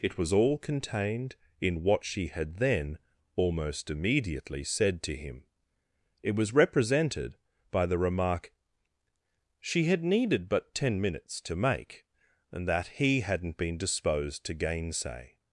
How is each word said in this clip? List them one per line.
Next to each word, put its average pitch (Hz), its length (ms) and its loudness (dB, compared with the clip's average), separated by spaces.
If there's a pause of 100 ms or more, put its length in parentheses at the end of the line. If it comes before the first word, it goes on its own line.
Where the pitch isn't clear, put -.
It - 160 -2
was 85 160 0
all 123 240 6
contained 120 760 -4 (260)
in 85 220 0
what 101 200 4
she 90 240 -4
had 80 280 -6
then 90 420 0 (380)
almost 80 560 0
immediately 78 720 -2
said 95 400 0
to 78 120 -6
him; 69 300 -12 (800)
it 107 120 -2
was 107 180 0
represented 135 800 2 (360)
by 92 140 2
the 87 140 2
remark 90 540 0 (1040)
she - 260 0
had 175 180 2
needed 180 440 2
but - 260 0
ten 113 280 0
minutes 95 400 -4
to - 160 -6
make 95 480 -2 (460)
and 87 160 -4
that 87 200 2
he 135 340 2
hadn't 90 360 -2
been 85 200 -2
disposed 76 680 -2
to - 80 -6
gainsay. 80 880 -6 (140)